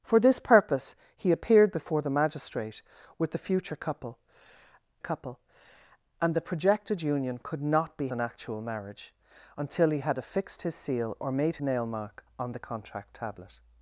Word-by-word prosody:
For 225 - +6
this 255 +2 +7
purpose 155 - +6 0.2
he 180 - +1
appeared 210 +4 +7
before 155 -2 -2
the 145 - -3
magistrate 145 -7 -1 0.4
with 160 -1 -1
the 165 - -2
future 185 -3 -2
couple 140 -6 -7 0.8
couple, - - -7 0.8
and 165 -1 +2
the 165 - +2
projected 195 +2 +1
union 135 -4 -1
could - - -7
not 155 +2 +1
be 140 -3 -3
an 120 -1 -4
actual 115 -2 -5
marriage, 105 -3 -9 0.4
until 150 +3 +3
he 150 - 0
had 145 -1 -1
affixed 195 +9 -3
his 170 -3 -2
seal 115 -6 -2
or 135 - -4
made 150 +5 0
nail 125 -4 0
mark 110 -1 -8
on 125 -1 -5
the 125 - -8
contract 105 -3 -10
tablet. - - -11
145 Hz, 160 wpm, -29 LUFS, 120-165 Hz, 0.8 s, this